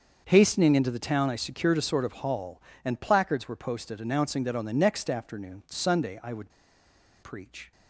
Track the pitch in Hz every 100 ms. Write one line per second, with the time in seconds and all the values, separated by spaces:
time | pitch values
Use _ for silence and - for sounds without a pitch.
0 | _ _ - 185 208 - 160 139 127 120
1 | - 143 139 117 - 131 170 160 - 151
2 | 123 - 135 120 90 82 - - 131 120
3 | - 202 190 139 - 117 - 120 - 104
4 | 113 143 147 139 123 117 107 120 196 -
5 | - 120 - 107 92 95 _ - 180 175
6 | 117 98 120 113 101 _ _ _ _ _
7 | _ _ - 107 98 - - _